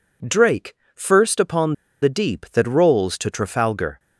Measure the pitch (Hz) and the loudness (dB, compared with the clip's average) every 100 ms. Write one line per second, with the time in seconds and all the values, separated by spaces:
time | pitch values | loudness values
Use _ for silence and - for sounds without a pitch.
0 | _ _ 120 190 233 113 - _ _ _ | _ _ -4 2 2 2 -6 _ _ _
1 | - 190 220 - 185 170 160 147 _ _ | 2 2 2 0 -2 0 -2 -4 _ _
2 | 139 135 196 90 - - 117 135 175 117 | -2 0 -4 -4 -4 -2 0 4 4 4
3 | 92 - 107 - 104 120 113 104 82 73 | 0 -4 -8 -6 -6 -2 -2 -2 -6 -8
4 | _ | _